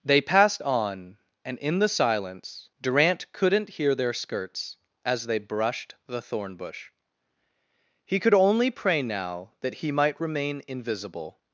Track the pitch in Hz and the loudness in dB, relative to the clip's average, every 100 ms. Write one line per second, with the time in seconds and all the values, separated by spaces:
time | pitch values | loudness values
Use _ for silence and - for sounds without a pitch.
0 | 139 143 139 190 202 - 139 123 107 98 | 4 4 6 6 6 2 0 0 0 -6
1 | 90 95 _ _ 131 127 147 180 208 - | -14 -20 _ _ -10 -6 -2 0 0 2
2 | 123 110 92 92 - - - _ 127 135 | 2 0 -4 -12 -16 -20 -20 _ -2 2
3 | 165 180 - - 185 208 208 - 147 131 | 2 0 -8 0 2 2 -2 -2 0 2
4 | 123 - - 107 95 - - - _ _ | -2 -4 -6 -6 -6 -10 -14 -16 _ _
5 | 123 123 117 110 104 107 113 123 - - | -4 0 0 0 -2 -2 0 -2 -12 -20
6 | - 123 - 110 98 90 87 - - _ | -10 -10 -6 -6 -6 -10 -12 -12 -18 _
7 | _ _ _ _ _ _ _ _ _ _ | _ _ _ _ _ _ _ _ _ _
8 | _ 190 226 202 196 220 254 - 196 160 | _ 0 4 6 6 4 0 0 0 0
9 | 123 101 92 87 98 _ 131 107 151 143 | 0 -4 -4 -8 -12 _ -6 -4 -4 2
10 | 147 143 165 151 143 143 - 131 117 104 | 0 0 -6 -4 -4 -6 -8 -8 -4 -4
11 | 98 85 78 _ _ | -6 -10 -12 _ _